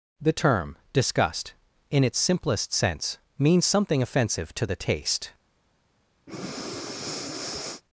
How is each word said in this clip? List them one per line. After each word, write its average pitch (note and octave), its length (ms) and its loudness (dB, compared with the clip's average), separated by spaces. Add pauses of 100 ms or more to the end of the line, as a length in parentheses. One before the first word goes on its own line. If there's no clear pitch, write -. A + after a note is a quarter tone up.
(180)
The D#3 140 2
term F2+ 440 2 (160)
'disgust,' - 600 0 (380)
in C#3 120 4
its B2 140 0
simplest - 560 0
sense, - 460 -2 (180)
means E3 280 6
something F#3 360 2
offensive A2+ 520 0
to - 120 -2
the F2+ 120 -2
taste. - 580 -2 (2750)